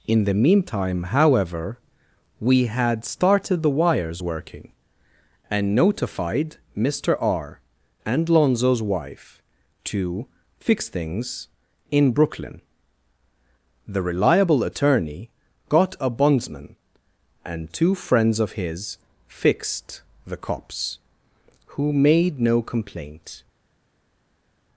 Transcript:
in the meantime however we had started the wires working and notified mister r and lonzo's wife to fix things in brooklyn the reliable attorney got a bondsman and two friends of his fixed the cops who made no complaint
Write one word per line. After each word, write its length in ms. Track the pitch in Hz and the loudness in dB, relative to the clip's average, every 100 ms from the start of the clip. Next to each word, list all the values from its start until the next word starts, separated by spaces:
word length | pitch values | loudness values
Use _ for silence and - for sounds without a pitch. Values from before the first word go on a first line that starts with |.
| - | 2
in 160 | 113 | 2
the 100 | 101 | 2
meantime 680 | 98 135 202 185 101 92 90 | 2 4 4 2 -4 -2 -2
however 760 | 87 123 156 120 90 85 85 120 _ _ _ _ _ _ | -2 2 4 4 2 -4 -6 -10 _ _ _ _ _ _
we 260 | 117 131 | 2 2
had 400 | 120 113 120 113 | 2 0 0 -2
started 560 | - - 185 196 - 180 | -6 -2 2 2 0 0
the 80 | 156 | 0
wires 540 | 139 170 123 82 87 | 2 2 0 -2 -4
working 480 | 87 80 - 85 - _ _ _ _ _ _ _ _ | -4 -6 -8 -18 -18 _ _ _ _ _ _ _ _
and 240 | 104 101 | -2 0
notified 840 | 107 185 202 117 - 85 113 156 - _ | 4 2 2 -6 -4 -4 -2 -4 -10 _
mister 480 | - 123 - - 151 | -4 -4 -2 -2 0
r 380 | 113 87 76 80 _ _ _ _ | 0 -2 -6 -16 _ _ _ _
and 240 | 107 127 165 | -4 -2 2
lonzo's 520 | 165 147 117 127 120 | 4 4 2 2 2
wife 600 | 104 92 69 - - _ _ _ _ _ - | 0 -2 -4 -14 -20 _ _ _ _ _ -6
to 360 | 101 90 90 - _ _ _ | -4 -2 -4 -10 _ _ _
fix 320 | - 220 - | 0 0 0
things 600 | 90 80 85 - - - _ _ _ _ | -6 -4 -6 -6 -12 -16 _ _ _ _
in 220 | 143 139 | 2 2
brooklyn 480 | 117 151 - 71 - _ _ _ _ _ _ _ _ _ _ _ _ - | 2 0 0 -12 -14 _ _ _ _ _ _ _ _ _ _ _ _ -6
the 140 | 98 | -4
reliable 600 | 90 87 110 180 180 143 | -2 2 2 4 4 2
attorney 680 | 92 - 143 127 78 76 110 _ _ _ _ | 0 0 2 2 0 -8 -14 _ _ _ _
got 280 | 156 185 - | 2 2 -2
a 100 | 131 | -4
bondsman 680 | 120 143 139 - 73 73 - _ _ _ _ _ _ | 2 2 2 0 -12 -14 -20 _ _ _ _ _ _
and 280 | 87 85 80 | -8 -8 -8
two 220 | - 175 | 0 0
friends 440 | 190 - 117 113 107 | 0 2 4 4 2
of 140 | 107 | -2
his 460 | - 87 85 101 - _ _ _ | -2 -6 -6 -10 -16 _ _ _
fixed 760 | - 151 - - - - - _ _ | 0 0 0 -6 -10 -12 -20 _ _
the 120 | - 90 | -10 -10
cops 640 | - 71 - - - - _ _ _ _ _ _ _ | -6 -8 -8 -10 -10 -12 _ _ _ _ _ _ _
who 180 | - 147 | -4 -2
made 460 | 143 143 165 180 139 | 4 4 4 2 0
no 240 | 117 120 | 2 2
complaint 800 | 117 120 107 - 73 80 - - _ _ _ _ _ _ _ _ _ _ _ _ _ | 0 -6 -6 -10 -12 -14 -18 -20 _ _ _ _ _ _ _ _ _ _ _ _ _